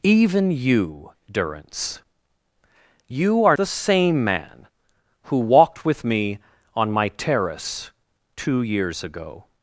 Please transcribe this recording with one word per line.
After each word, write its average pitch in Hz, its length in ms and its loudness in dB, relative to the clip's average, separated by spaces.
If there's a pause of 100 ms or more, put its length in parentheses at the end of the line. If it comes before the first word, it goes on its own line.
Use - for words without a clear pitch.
"Even 196 480 4
you, 113 600 0 (200)
Durrance, 78 680 -6 (1040)
you 202 380 0
are 160 120 6
the 196 100 0
same 180 600 0
man 87 420 -4 (580)
who 135 140 -2
walked 127 460 4
with 151 200 -2
me 104 340 -2 (360)
on 110 160 0
my 107 180 0
terrace - 840 -6 (440)
two 127 260 -2
years 101 420 -4
ago." 80 420 -14 (160)